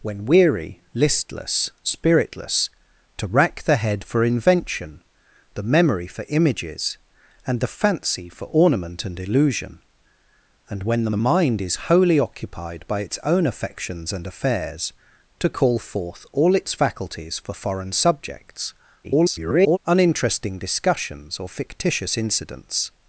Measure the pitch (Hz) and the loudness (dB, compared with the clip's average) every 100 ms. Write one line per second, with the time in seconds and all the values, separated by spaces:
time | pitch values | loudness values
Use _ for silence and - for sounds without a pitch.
0 | 107 101 107 180 175 101 80 - _ 117 | -6 -6 4 6 6 4 -6 -12 _ 0
1 | 147 - - - - - - _ - - | 2 2 -4 -10 -4 -4 -4 _ -8 -2
2 | 160 165 110 - - - - _ _ _ | 4 4 2 -6 -6 -4 -4 _ _ _
3 | _ - 95 117 170 - - 135 110 104 | _ -10 0 2 2 0 0 2 2 -2
4 | - 117 120 120 180 180 - - - 76 | -2 0 2 4 4 4 0 -8 -8 -14
5 | _ _ _ _ _ - 104 151 170 95 | _ _ _ _ _ -8 2 4 4 2
6 | 87 - - 151 165 - 82 76 - - | -4 -10 -2 2 2 2 -6 -6 -8 -8
7 | _ _ _ _ - 123 123 - 208 190 | _ _ _ _ -4 -2 -2 0 0 0
8 | - - 90 - - 156 175 113 85 90 | -4 -6 -10 -14 0 4 4 4 -2 -8
9 | - 90 92 123 147 117 80 80 _ _ | -8 -6 0 2 2 0 -8 -16 _ _
10 | _ _ _ _ _ _ _ 101 95 117 | _ _ _ _ _ _ _ -4 0 0
11 | 110 104 117 170 151 107 92 - - 175 | 0 2 2 4 2 0 -2 -6 4 4
12 | 180 156 117 - - - 85 85 - 104 | 6 4 2 -4 -10 -8 -10 -10 -6 -4
13 | 101 - 143 185 147 - - - - 87 | -4 -4 0 2 2 -2 -10 -8 -10 -8
14 | 82 95 90 - 139 104 78 76 - - | -6 -6 -8 -4 -2 -2 -4 -8 -10 -12
15 | _ _ _ _ 170 - 131 117 - 101 | _ _ _ _ -4 2 2 2 -2 -6
16 | 87 - - - 170 190 - - 135 - | -6 -10 -6 2 4 2 -2 -2 -2 -2
17 | 92 - 80 - - 98 104 95 92 92 | -10 -10 -10 -10 -10 -8 -4 -4 -4 0
18 | 170 147 - 69 - - - _ _ _ | 0 0 -8 -14 -16 -12 -12 _ _ _
19 | 101 135 170 - 160 165 196 180 - 180 | 0 2 2 0 0 4 4 2 2 4
20 | 180 - 117 - 107 95 90 - 185 - | 4 2 -2 -2 -6 -8 -6 -2 -2 -2
21 | - 73 76 - 92 - - - 180 - | -6 -12 -14 -10 -10 -8 -10 -4 -4 -4
22 | 90 - 110 - - 64 - - - _ | -4 -4 -2 -4 -6 -14 -8 -6 -6 _